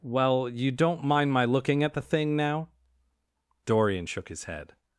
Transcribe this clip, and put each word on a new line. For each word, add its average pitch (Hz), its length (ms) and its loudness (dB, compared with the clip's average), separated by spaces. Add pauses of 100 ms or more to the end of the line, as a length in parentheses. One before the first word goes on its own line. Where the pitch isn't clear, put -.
"Well, 131 480 0
you 123 220 -2
don't 165 320 0
mind 143 280 2
my 127 140 4
looking 135 380 2
at 151 100 -2
the 139 80 -6
thing 151 340 -2
now?" 151 340 -2 (960)
Dorian 101 420 2
shook - 240 -10
his - 160 -14
head. 78 300 -12 (220)